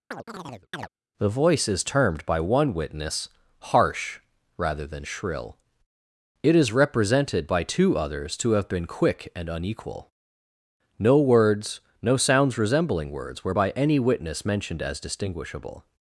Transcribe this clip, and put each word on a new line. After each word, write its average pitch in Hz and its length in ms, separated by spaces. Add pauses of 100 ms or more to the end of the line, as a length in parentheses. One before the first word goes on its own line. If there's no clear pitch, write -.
(1160)
The 104 120
voice 143 360
is 95 180
termed 104 420
by 82 160
one 123 320
witness 76 560 (280)
'harsh - 600 (380)
rather 76 280
than 73 200
shrill.' 69 500 (880)
It 160 120
is 123 180
represented 120 760
by - 160
two 180 320
others 73 420
to 117 140
have 104 160
been 87 160
'quick - 500
and 85 140
unequal.' 82 600 (880)
No 123 200
words, 110 600 (220)
no 123 160
sounds 135 400
resembling 107 540
words, 69 340
were 92 80
by 98 200
any 147 280
witness 113 440
mentioned 101 380
as 71 180
distinguishable. 78 880 (220)